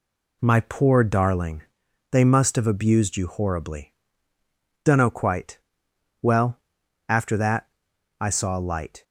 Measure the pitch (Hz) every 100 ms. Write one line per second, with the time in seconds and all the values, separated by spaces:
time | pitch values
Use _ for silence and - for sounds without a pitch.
0 | _ _ _ _ 120 117 - - 139 127
1 | 110 98 95 92 82 78 - _ _ _
2 | _ 131 127 135 131 - 113 98 110 113
3 | 101 - 87 - 101 87 78 76 67 _
4 | _ _ _ _ _ _ _ _ - 139
5 | 120 - 107 90 - - _ _ _ _
6 | _ _ 117 117 120 120 _ _ _ _
7 | - 113 - 104 107 113 _ _ _ _
8 | _ _ 104 - 98 92 90 82 76 -
9 | _